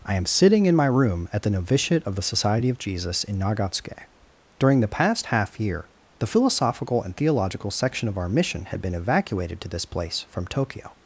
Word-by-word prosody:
I 100 - -3
am 90 -2 -2
sitting 195 - +7
in 175 -2 +5
my 145 -3 +4
room 120 -10 +1
at 105 0 -4
the 105 - 0
Novitiate 135 - +1
of 100 - -5
the 100 - -4
Society 105 +7 +1
of 125 0 -3
Jesus 90 -5 -3
in 100 -1 -7
Nagatsuke; 100 -1 -4 0.5
during 135 0 +5
the 110 - +2
past 210 - 0
half 105 -3 -1
year, 100 -6 -5 0.3
the - - -2
philosophical 230 - +1
and 90 -1 -11
theological 120 - -1
section 125 +3 +1
of 100 -3 -6
our 90 -1 -4
Mission 160 - -1
had - - -8
been 90 -2 -5
evacuated 90 - -2
to - - -9
this - - -4
place - - -5
from 90 - -8
Tokyo. 135 +6 -6
105 Hz, 200 wpm, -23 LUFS, 95-135 Hz, 0.5 s, sitting